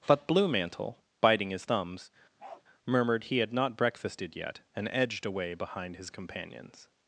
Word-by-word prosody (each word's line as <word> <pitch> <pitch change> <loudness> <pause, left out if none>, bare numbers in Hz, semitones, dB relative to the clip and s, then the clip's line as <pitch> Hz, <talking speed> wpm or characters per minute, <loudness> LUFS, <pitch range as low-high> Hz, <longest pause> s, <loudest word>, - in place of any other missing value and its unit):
But 145 0 +6
blue 190 +5 +6
mantle, 90 - -2 0.2
biting 110 -4 +6
his 95 - -6
thumbs, 95 -6 -2 0.8
murmured 120 -2 +3
he 125 +1 +1
had 115 0 +1
not 130 -2 +1
breakfasted 120 0 -2
yet - - -7 0.2
and 100 +2 -3
edged 120 -5 0
away 90 -3 -3
behind 90 +1 -8
his 95 -1 -11
companions. - - -12
110 Hz, 155 wpm, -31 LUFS, 95-125 Hz, 0.8 s, But